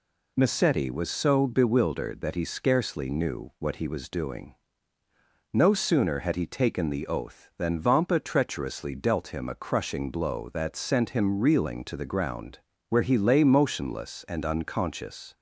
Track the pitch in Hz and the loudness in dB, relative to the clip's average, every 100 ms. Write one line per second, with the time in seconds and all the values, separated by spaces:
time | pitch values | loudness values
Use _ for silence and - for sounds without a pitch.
0 | _ _ _ - 131 - 160 92 67 67 | _ _ _ 2 2 4 2 2 -2 -2
1 | 85 - 151 139 135 131 123 123 90 71 | -4 0 2 4 2 2 4 4 2 0
2 | 57 - 78 85 80 - - 127 - 80 | -6 -4 -4 -2 -4 -2 0 2 0 -4
3 | 67 73 82 58 62 _ 76 - 78 73 | -2 0 0 -2 -10 _ -4 -2 -4 -4
4 | 65 87 73 58 - _ _ _ _ _ | -6 -4 -4 -6 -12 _ _ _ _ _
5 | _ _ _ _ _ 107 170 208 - 156 | _ _ _ _ _ 4 4 4 2 4
6 | 92 71 87 82 82 - 123 92 80 71 | 4 0 -2 -2 -4 0 0 2 -2 -2
7 | 76 80 57 - - - 85 85 95 139 | -4 -4 -6 -16 -20 -4 -2 0 2 2
8 | 175 170 - 147 127 - 67 - 73 69 | 2 -2 0 0 0 -4 -6 -6 -8 -2
9 | 113 98 - 76 62 62 - 120 - 76 | 0 0 -2 -6 -6 -8 -2 -2 -2 -4
10 | 69 82 80 58 58 80 80 - - 127 | -2 -2 -2 -4 -6 -4 -4 -4 0 0
11 | 113 123 101 101 127 151 76 60 65 73 | 2 2 2 2 2 2 2 -4 -8 -8
12 | 69 95 76 58 57 - _ _ _ 117 | -4 -2 -2 -4 -10 -18 _ _ _ 0
13 | 98 123 101 139 143 135 147 - 69 53 | 4 2 4 6 6 6 4 -2 -6 -6
14 | 60 - - 82 76 80 80 - 87 - | -10 -12 -8 -4 -2 -2 -2 -2 -2 -4
15 | 50 - - _ | -10 -12 -18 _